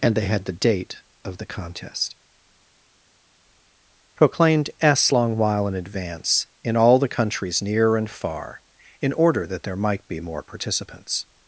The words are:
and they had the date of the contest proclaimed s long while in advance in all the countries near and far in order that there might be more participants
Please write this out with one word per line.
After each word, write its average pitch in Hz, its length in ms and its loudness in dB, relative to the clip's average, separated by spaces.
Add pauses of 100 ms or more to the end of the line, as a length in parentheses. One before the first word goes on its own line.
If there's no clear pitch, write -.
and 113 140 2
they 104 100 0
had 95 200 0
the 95 80 -4
date 95 500 -2 (200)
of 92 140 -8
the 104 80 -10
contest - 680 -8 (2000)
proclaimed 156 480 4 (120)
s 139 340 4
long 117 260 2
while 104 300 2
in 95 80 -2
advance 90 720 -4 (160)
in 113 120 0
all 120 220 8
the 135 80 0
countries 101 560 -2
near 110 320 2
and 110 160 -2
far - 500 -8 (400)
in 139 120 0
order 139 340 2
that 90 160 -6
there 95 140 -6
might 104 320 -2
be 82 100 -6
more 80 240 -8
participants - 840 -8 (240)